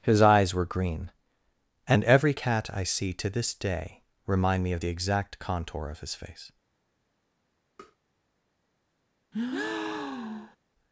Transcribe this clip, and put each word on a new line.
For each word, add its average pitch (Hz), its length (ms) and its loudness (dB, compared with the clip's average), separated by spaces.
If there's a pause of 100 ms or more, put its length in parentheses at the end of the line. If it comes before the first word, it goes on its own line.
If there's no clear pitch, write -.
His 110 200 6
eyes 104 320 8
were 90 120 0
green 85 460 -4 (760)
and 107 180 4
every 139 280 6
cat 117 400 -2
I 98 120 -4
see 92 320 -4
to - 140 -6
this 110 260 -4
day 82 480 -6 (240)
remind 92 360 2
me 90 100 0
of 85 80 -4
the 87 100 -2
exact 95 500 -4
contour 78 500 -6
of 78 120 -12
his - 140 -10
face. - 360 -18 (4000)